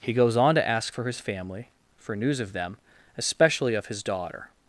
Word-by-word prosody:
He 120 - -3
goes 120 -1 +4
on 135 +6 +6
to 155 - +4
ask 115 -1 -1
for 125 - -6
his 125 0 -5
family, 95 +4 -8 0.3
for 110 - -7
news 130 +5 -1
of 100 -4 -6
them, 90 -1 -6 0.4
especially 145 -7 +3
of 105 -3 -3
his 105 -3 -7
daughter. 95 -3 -6
115 Hz, 205 wpm, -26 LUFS, 100-125 Hz, 0.4 s, on